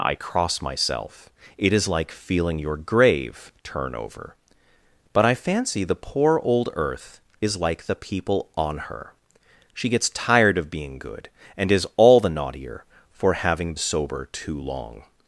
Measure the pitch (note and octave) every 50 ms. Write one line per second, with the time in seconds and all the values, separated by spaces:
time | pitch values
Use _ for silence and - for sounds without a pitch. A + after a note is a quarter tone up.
0 | G1+ C2+ D2 - - - - F2+ E2+ E2 - - D2+ C2+ C2+ - - - C2 A1+
1 | - - - - - - _ _ - - _ - G#2 F#2+ G#2 G#2 F#2+ G2 F2 D#2+
2 | D#2+ - - - - - F#2+ F2 E2+ E2+ E2 D#2 D2 D2+ D#2 D2+ D#2+ - A2 A#2
3 | B2+ B2 F2 C#2+ C2 A#1 - - - - _ _ _ - - - C2 C2 B1 A#1
4 | A1 G#1 - - - - - _ _ _ _ _ _ _ _ _ _ _ _ _
5 | _ _ _ G2+ G#2+ A#2 B2+ - - F3+ F#3 A3+ B3+ - - G#2 F#2+ F2 F2+ -
6 | - - - C#3 C#3+ D#3 D#3+ D#3 - B2 A#2+ A#2+ A#2+ - - E2+ D2+ C#2 B1+ -
7 | - - - - _ _ _ _ G#2+ G#2+ G#2 F2+ E2+ E2 E2+ - - - G2 -
8 | - - G2+ F#2+ - - G2 F#2+ - _ _ D#2 D#2 D2+ D#2 D2 - - - -
9 | - - _ _ _ _ _ _ _ _ _ _ _ _ _ - - - A#2+ A2+
10 | - - - - - - A#2 A#2+ A2 G2+ F#2 F2+ D#2+ D2+ - D#2 D2 C#2 C2+ C2
11 | - A#1 A1 - - - _ _ - - - - G2 F#2+ G2+ F#2+ F2 - _ -
12 | A2 B2 B2+ A#2+ G#2 F#2 D#2 D2+ C#2+ C2 B1+ C2 C2 B1 A1 - - _ _ -
13 | _ _ _ - - F#2+ F2 - - F2+ E2+ D#2+ F2 E2+ D#2 - - - - D#2
14 | D2 C#2 C#2 C#2 C2+ _ - - - - D#2 C#2+ C2+ C2+ C2+ C2 A#1 A1+ A1+ G#1
15 | - _ _ _ _